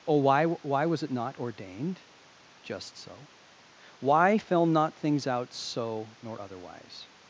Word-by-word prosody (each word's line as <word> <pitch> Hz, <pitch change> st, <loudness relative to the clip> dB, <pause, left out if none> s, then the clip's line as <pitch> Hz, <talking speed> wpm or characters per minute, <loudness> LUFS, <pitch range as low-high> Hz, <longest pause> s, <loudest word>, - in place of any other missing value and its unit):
Oh, 155 Hz, -2 st, +4 dB
why, 140 Hz, +2 st, +5 dB
why 150 Hz, -4 st, 0 dB
was 160 Hz, -1 st, -1 dB
it 150 Hz, -, -6 dB
not 130 Hz, +2 st, -5 dB
ordained 125 Hz, -, -8 dB, 0.6 s
just -, -, -11 dB
so? -, -, -17 dB, 0.7 s
Why 170 Hz, -, +5 dB
fell 170 Hz, -4 st, +2 dB
not 160 Hz, -1 st, +2 dB
things 150 Hz, -3 st, -1 dB
out 125 Hz, -1 st, -3 dB
so 115 Hz, -2 st, -6 dB
nor 115 Hz, -1 st, -11 dB
otherwise? 95 Hz, -3 st, -16 dB
140 Hz, 140 wpm, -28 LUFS, 115-160 Hz, 0.7 s, why